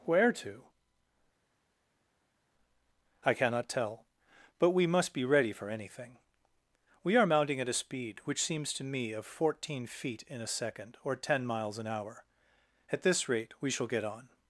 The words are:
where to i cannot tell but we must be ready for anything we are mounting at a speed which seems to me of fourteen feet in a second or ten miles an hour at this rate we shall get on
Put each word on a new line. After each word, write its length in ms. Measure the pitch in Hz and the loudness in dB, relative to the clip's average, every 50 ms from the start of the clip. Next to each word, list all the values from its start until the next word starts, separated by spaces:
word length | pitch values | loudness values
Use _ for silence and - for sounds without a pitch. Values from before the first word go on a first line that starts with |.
| - | 0
where 260 | - 165 185 226 240 | 4 6 6 6 6
to 340 | - - - 101 98 120 - _ _ _ _ _ _ _ _ _ _ _ _ _ _ _ _ _ _ _ _ _ _ _ _ _ _ _ _ _ _ _ _ _ _ _ _ _ _ _ _ _ _ _ _ _ _ _ _ _ _ _ - | 4 0 -8 -12 -12 -14 -20 _ _ _ _ _ _ _ _ _ _ _ _ _ _ _ _ _ _ _ _ _ _ _ _ _ _ _ _ _ _ _ _ _ _ _ _ _ _ _ _ _ _ _ _ _ _ _ _ _ _ _ 2
i 120 | 139 117 | 2 4
cannot 340 | - 135 117 117 120 120 - | 4 2 2 2 -2 -4 -2
tell 380 | - 135 117 104 113 - _ _ _ _ _ _ _ - - _ _ | -4 -4 -4 -4 -6 -12 _ _ _ _ _ _ _ -20 -20 _ _
but 140 | _ 165 175 | _ 2 4
we 160 | 180 180 180 | 6 4 2
must 260 | 165 175 180 170 - - | 4 4 2 2 0 -4
be 100 | 143 127 | -4 2
ready 300 | 127 143 143 127 107 98 | 4 4 4 4 2 -2
for 160 | - 101 101 | -6 -6 -6
anything 480 | 110 110 104 92 - - 123 120 127 _ _ _ _ _ _ _ _ _ _ _ _ _ _ _ _ _ _ | -6 -8 -8 -12 -14 -16 -18 -18 -20 _ _ _ _ _ _ _ _ _ _ _ _ _ _ _ _ _ _
we 120 | 170 208 | 2 4
are 120 | 247 220 | 4 6
mounting 340 | 175 156 151 147 143 143 131 | 6 6 4 4 2 0 -2
at 80 | 127 123 | 0 -2
a 60 | 117 | -2
speed 460 | - - _ - 131 123 110 101 - - | -2 -4 _ -8 -6 -6 -8 -10 -8 -6
which 180 | 147 139 - - | -6 -2 -2 -2
seems 300 | - 165 151 147 - - | -2 -2 -4 -4 -6 -6
to 100 | - 135 | -6 -6
me 300 | 135 139 131 120 110 110 | -6 -4 -4 -4 -4 -4
of 120 | 110 107 | -8 -10
fourteen 580 | - - - 160 156 151 _ - - 147 131 120 | -12 -4 0 0 0 0 _ -8 -8 -8 -8 -8
feet 380 | 113 - - - 139 113 107 - | -10 -12 -8 -8 -8 -8 -8 -12
in 180 | - 147 120 | -14 -10 -10
a 60 | 113 | -8
second 500 | 107 - - 123 110 - - 101 110 - _ _ | -6 -6 -4 -4 -6 -6 -10 -16 -16 -18 _ _
or 120 | 143 131 | -6 -6
ten 300 | 120 - - 151 135 123 | -4 0 0 0 0 2
miles 320 | 120 113 110 107 107 104 | -2 -2 -2 -2 -4 -6
an 80 | 113 110 | -6 -6
hour 400 | 110 113 107 104 107 120 - _ _ _ _ _ _ _ _ _ _ _ _ _ - | -4 -4 -4 -6 -8 -12 -16 _ _ _ _ _ _ _ _ _ _ _ _ _ -6
at 120 | - 139 - | -6 2 2
this 260 | 185 175 - - - | 2 2 2 0 0
rate 320 | 123 113 113 - - _ | 0 0 0 -6 -10 _
we 80 | - 135 | -4 -4
shall 180 | 127 - 127 | -2 -2 -2
get 180 | 110 123 113 104 | -2 -2 -2 -2
on 260 | 107 104 117 131 - _ _ _ | -2 -6 -8 -16 -20 _ _ _